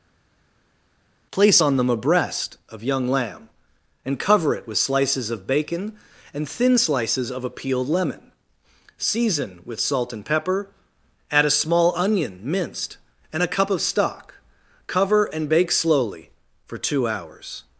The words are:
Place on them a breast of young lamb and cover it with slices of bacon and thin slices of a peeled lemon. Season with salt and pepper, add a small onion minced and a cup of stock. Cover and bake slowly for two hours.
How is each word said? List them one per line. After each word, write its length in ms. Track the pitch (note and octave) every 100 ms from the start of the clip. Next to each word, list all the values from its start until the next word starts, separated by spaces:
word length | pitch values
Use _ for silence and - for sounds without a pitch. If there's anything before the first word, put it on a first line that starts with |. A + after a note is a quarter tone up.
| _ _ _ _ _ _ _ _ _ _ _ _ _
Place 300 | - G#3 -
on 160 | D3 C3+
them 140 | B2+
a 80 | A2+
breast 580 | B2 F3 G#2+ - - - _
of 140 | G#2+
young 260 | A#2+ C3+ B2
lamb 400 | C3+ A2+ F2 A2+ _ _ _ _ _ C3
and 120 | C3+
cover 360 | - G#3 D#3
it 120 | G#2+ A2
with 120 | G#2
slices 520 | - C#3 C#3 C3+ A2
of 160 | A2 F#2+
bacon 480 | C#3 D3+ E3+ G#3 - - - -
and 140 | D3 D3+
thin 300 | - B3
slices 560 | B3 - C3+ A#2 C#3 A#2+
of 120 | C3
a 60 | B2
peeled 400 | - C3+ B2+ B2+
lemon. 300 | F3 E3 - - _ _ _ _ _ - _
Season 600 | - A3 A#3 D#3+ A2+ F2
with 140 | A#2+ A2
salt 340 | - C3+ B2
and 100 | A2
pepper, 460 | G2+ D#3 F3+ F#3+ G3+ _ _ _ _ _ _
add 140 | D3
a 60 | D3
small 420 | - D#3 E3+ E3+
onion 440 | E3 G3 G#3 B2 F#2
minced 540 | A2+ F#3+ C3 - - - _ _ _
and 80 | D#3
a 60 | F3
cup 240 | - F#3+
of 100 | F#3
stock. 540 | - - D3+ - - - _ _ _ _
Cover 400 | - F#3 F#3+ G#3
and 240 | G#3 D#3 D3+
bake 220 | D#3 F3+
slowly 580 | - E3 D3 A#2 E2 D#2 _ _ _ -
for 100 | A#2
two 300 | - C#3+ A#2
hours. 580 | G#2 E2 - - - _